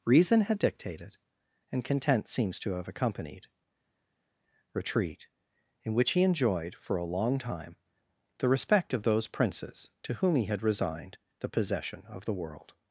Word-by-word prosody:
Reason 175 Hz, -, +7 dB
had 215 Hz, +1 st, +1 dB
dictated, -, -, -3 dB, 0.5 s
and 125 Hz, -1 st, -3 dB
content 135 Hz, -4 st, +1 dB
seems 105 Hz, -8 st, 0 dB
to 100 Hz, -, -3 dB
have 90 Hz, -1 st, -6 dB
accompanied, -, -, -5 dB, 1.3 s
retreat, -, -, -2 dB, 0.6 s
in 110 Hz, -, -3 dB
which 125 Hz, +1 st, +4 dB
he 180 Hz, -, +4 dB
enjoyed, 115 Hz, -, +1 dB
for -, -, -4 dB
a 85 Hz, -, -3 dB
long 110 Hz, +10 st, 0 dB
time, 120 Hz, -2 st, -7 dB, 0.6 s
the 125 Hz, -, +2 dB
respect 175 Hz, +9 st, +4 dB
of 115 Hz, -5 st, -1 dB
those 110 Hz, -1 st, +2 dB
princes -, -, 0 dB
to 125 Hz, -, -4 dB
whom 180 Hz, +5 st, +2 dB
he 120 Hz, -7 st, +2 dB
had 105 Hz, -2 st, -3 dB
resigned 95 Hz, -7 st, 0 dB, 0.2 s
the -, -, -5 dB
possession -, -, -2 dB
of 95 Hz, +2 st, -12 dB
the 110 Hz, -, -2 dB
world. 80 Hz, -4 st, -10 dB
115 Hz, 155 wpm, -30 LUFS, 95-135 Hz, 1.3 s, Reason